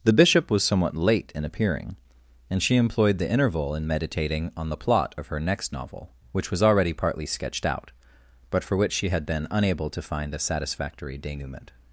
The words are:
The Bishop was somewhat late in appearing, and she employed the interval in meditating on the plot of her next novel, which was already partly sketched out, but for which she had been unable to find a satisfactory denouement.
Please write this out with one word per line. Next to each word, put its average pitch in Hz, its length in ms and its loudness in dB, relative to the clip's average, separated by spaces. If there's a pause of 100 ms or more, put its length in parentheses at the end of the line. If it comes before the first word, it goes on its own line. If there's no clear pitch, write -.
The 113 100 6
Bishop 170 360 6
was 104 140 4
somewhat 87 340 2
late 92 380 2
in 76 100 -4
appearing, 90 500 -4 (540)
and 95 140 0
she 127 120 2
employed 110 440 4
the 85 100 -2
interval 82 460 0
in 78 100 -2
meditating 78 720 -2
on 80 120 -4
the 78 80 -4
plot 107 380 0
of 76 120 -10
her 76 120 -4
next 87 360 -4
novel, - 360 -10 (220)
which - 200 -4
was 92 120 0
already 98 300 4
partly 78 320 -2
sketched - 400 -6
out, 67 260 -4 (580)
but 92 140 0
for 98 140 -2
which 98 160 0
she - 160 -2
had 85 160 0
been 78 260 -4
unable 90 380 0
to - 120 -6
find 73 320 -6
a 73 60 -8
satisfactory 73 800 -6
denouement. 69 560 -10 (200)